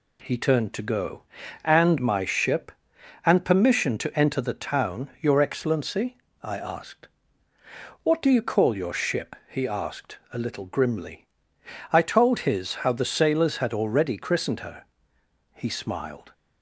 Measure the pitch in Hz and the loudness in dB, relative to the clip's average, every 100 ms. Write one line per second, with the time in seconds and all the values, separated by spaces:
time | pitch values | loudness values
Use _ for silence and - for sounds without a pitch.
0 | _ _ - 120 - 127 110 - 107 107 | _ _ -6 -2 4 2 2 -6 -4 -2
1 | 87 - _ - - - 156 156 170 151 | -2 -8 _ -18 -18 -8 4 4 6 4
2 | 123 101 95 - - 151 - - _ _ | 2 0 -2 -2 0 -2 -4 -20 _ _
3 | - - - 180 - 185 247 - 139 107 | -20 -2 2 2 4 4 6 2 0 -2
4 | 151 - 147 143 123 110 - 143 104 92 | -2 2 2 2 -4 -8 -4 -2 -2 -4
5 | 139 - 151 143 139 - 156 156 - 190 | -10 -2 2 4 2 -2 -2 -2 -2 -4
6 | 247 _ _ _ 110 101 - 87 - - | -4 _ _ _ -8 -8 -6 -10 -12 -20
7 | - _ _ _ _ _ - - - - | -20 _ _ _ _ _ -20 -20 -20 -6
8 | - 330 269 247 226 - 147 101 87 - | 0 2 4 4 4 2 2 2 -4 -4
9 | - 107 - - _ 139 123 104 80 - | -4 -4 -6 -18 _ -4 -4 -4 -6 -10
10 | - - _ 120 117 104 92 - 123 107 | -18 -20 _ -6 -6 -8 -6 0 2 0
11 | - - _ _ _ _ - - - 165 | -8 -14 _ _ _ _ -20 -18 2 2
12 | 170 220 240 254 - 101 92 - 127 120 | 4 4 4 2 0 -2 -4 -2 -2 0
13 | 127 - 156 151 165 - 120 107 110 120 | -2 2 2 4 0 0 -4 -2 0 0
14 | 156 101 - 175 - 110 87 80 _ _ | 0 -4 -2 -2 -2 -6 -8 -14 _ _
15 | _ _ _ _ _ _ 113 - - 87 | _ _ _ _ _ _ -8 -6 -6 -6
16 | 78 73 - _ _ _ | -8 -14 -20 _ _ _